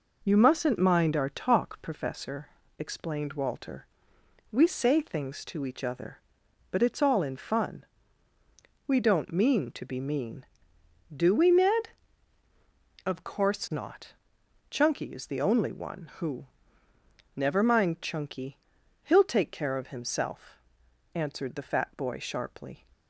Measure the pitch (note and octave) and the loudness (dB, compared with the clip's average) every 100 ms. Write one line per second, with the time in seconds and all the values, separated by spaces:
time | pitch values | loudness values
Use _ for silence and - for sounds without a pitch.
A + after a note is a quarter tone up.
0 | _ _ G3 G3+ B3 D#4+ D#4 A#3+ F#3 F3 | _ _ 2 6 6 6 0 2 4 4
1 | E3 D3+ C#3 - - G#3+ - - - D#3 | 2 0 -2 -4 2 2 2 -12 -12 -6
2 | - - - C#3+ D3+ _ _ _ D#3 - | -6 -6 -10 -10 -12 _ _ _ -10 -8
3 | E3 D3+ D3 C#3+ C3+ - - - - _ | -6 -4 -4 -2 -4 -4 -10 -12 -14 _
4 | _ _ _ _ _ A3 E4+ - A#3+ D#4 | _ _ _ _ _ 2 2 4 2 2
5 | D4+ D#3 C#3 C#3+ - D#3 C3+ - B2 B2+ | 0 -6 -6 -10 -10 -6 -6 -4 -6 -6
6 | - C3+ _ _ _ _ _ F#3 A#3+ - | -12 -14 _ _ _ _ _ 0 0 2
7 | C#4+ A#3 C#3+ C3 - A3+ G3 - - _ | 2 2 0 -6 -2 -2 -2 -8 -18 _
8 | _ _ _ _ _ _ _ _ - C4+ | _ _ _ _ _ _ _ _ -2 2
9 | A3 F3 - E3+ B3 A#3+ B2+ - C3 B2+ | 4 2 2 2 2 2 -2 -8 -8 -6
10 | C3+ D3 A#2 A#2 - _ _ _ _ _ | -2 -4 -4 -10 -16 _ _ _ _ _
11 | _ C#3+ E3+ A3 F4+ F4+ F#4+ A4+ A4+ _ | _ 0 2 4 6 6 6 2 -2 _
12 | _ _ _ _ _ _ _ _ _ - | _ _ _ _ _ _ _ _ _ -8
13 | - F3+ - - G3 G#3 - D3+ G#2+ - | -4 -4 -6 0 0 0 -4 -6 -6 -12
14 | - _ _ _ _ _ _ - D4+ - | -20 _ _ _ _ _ _ 2 2 2
15 | B2+ C3 - C3+ D3+ A#3+ C3 - E2+ - | -8 -10 -8 0 2 2 0 -4 -8 -10
16 | D#3+ - D#3+ B2 C3+ _ _ _ _ _ | -14 -6 -6 -6 -12 _ _ _ _ _
17 | _ _ _ - C#3 F3+ A#3 A#3 F#3 E3 | _ _ _ -2 0 2 4 4 2 -2
18 | - D#3+ D3 - C3 - _ _ _ _ | -6 -6 -6 -8 -10 -12 _ _ _ _
19 | - F4+ G4 A#3 E3 - C#3+ C3+ B2+ B2+ | 4 6 6 2 0 -4 -4 -4 -6 -8
20 | A#2+ - C3 - - - _ _ _ _ | -6 -4 -4 -6 -18 -20 _ _ _ _
21 | _ E3+ D3+ - C3 D3 - C#3 - - | _ -6 -6 -4 -8 -8 -2 -2 -2 -4
22 | C3 C3 - C#3 B2 - C3 C3 _ _ | -6 -4 -6 -6 -8 -10 -16 -16 _ _